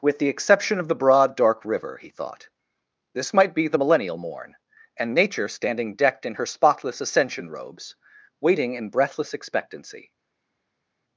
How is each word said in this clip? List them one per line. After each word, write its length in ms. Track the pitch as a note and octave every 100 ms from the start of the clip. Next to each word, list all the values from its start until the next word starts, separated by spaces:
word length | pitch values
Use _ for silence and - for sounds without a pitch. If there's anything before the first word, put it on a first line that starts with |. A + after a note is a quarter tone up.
"With 160 | C#3+ C#3+
the 120 | C#3
exception 500 | C3+ - G3+ - G3+
of 80 | D#3+
the 80 |
broad 400 | C3+ C3 C3+ C3
dark 280 | B2+ A2+ A2
river," 340 | G#2+ G2+ C2+ C2
he 120 | D#2
thought, 400 | - C#2+ - - _ _ _ _ _ _
"this 220 | B2 -
might 180 | G3 G3
be 140 | D#3 D#3+
the 100 |
Millennial 420 | C#3+ C#3 D#3+ F#2+ E2
morn, 380 | E2+ C2+ B1 _ _ _ _ -
and 160 | A#2
nature 360 | C3+ G#3 - G#2
standing 480 | - A2 A#2 A2+ F#2+
decked 280 | C#3 -
in 100 | B2
her 140 | G#2+
spotless 540 | A#2+ - D3+ C#3 C3+ -
ascension 500 | C#3 - B2+ - E2
robes, 460 | D2 B1 - - - _ _ _ _
waiting 340 | D3+ F#3 B2
in 140 | B2 G#2+
breathless 440 | A#2+ C#3+ - D3
expectancy." 800 | - - G#2 - D#2 - - _ _ _ _ _ _ _ _ _ _ _